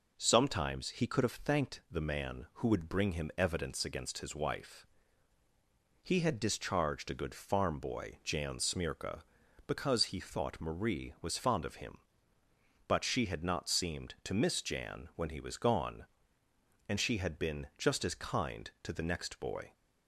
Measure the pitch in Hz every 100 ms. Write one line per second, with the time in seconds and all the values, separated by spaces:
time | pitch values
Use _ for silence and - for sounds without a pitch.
0 | _ _ - 113 139 95 71 67 - -
1 | 120 - 123 - - 147 131 - _ 82
2 | 76 73 65 64 67 - 120 101 82 92
3 | 101 85 78 - 92 82 67 - 82 69
4 | 65 - 73 71 73 53 - - - _
5 | _ _ _ _ _ _ _ _ _ _
6 | - 185 165 113 107 - - 92 76 71
7 | - 69 69 - - 98 92 71 67 60
8 | 53 - - 78 71 64 - 92 82 -
9 | 50 82 - _ _ - - 139 143 120
10 | - 95 - - 67 - 80 82 113 78
11 | 64 - 85 - 131 104 69 - 55 -
12 | _ _ _ _ _ _ _ _ - 92
13 | - 127 107 82 87 87 - - 87 73
14 | 64 - - 98 160 - - 65 55 50
15 | 65 - 82 76 64 - 120 107 60 57
16 | - _ _ _ _ _ _ _ - 101
17 | - 110 92 76 82 73 71 - 147 135
18 | 92 - - 117 71 55 - _ - 85
19 | 82 87 - - 64 50 - _ _ _